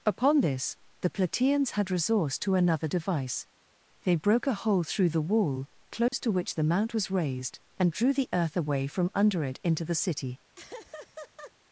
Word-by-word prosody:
Upon 275 +7 +3
this, 135 - 0 0.2
the 180 - +1
Plataeans 260 - +1
had 205 -2 -2
resource 180 -4 +1
to 195 -2 0
another 165 -4 +2
device. 155 -5 -2 0.6
They 180 - +3
broke 205 - +2
a 270 - +2
hole 200 -3 +1
through 175 +2 +1
the 160 -1 -1
wall, 160 -10 +1 0.2
close 235 +2 0
to 235 - -1
which 185 -3 -1
the 155 - -2
mount 195 +9 +1
was 220 -4 -1
raised, 135 -9 -2 0.2
and 175 -3 +3
drew 245 - +2
the 270 -2 -1
earth 170 -1 0
away 145 -4 -1
from 175 +4 -1
under 200 -4 +3
it 130 -2 -4
into 165 -1 0
the 170 - -1
city. 135 -8 -2
180 Hz, 175 wpm, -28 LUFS, 155-210 Hz, 0.6 s, Upon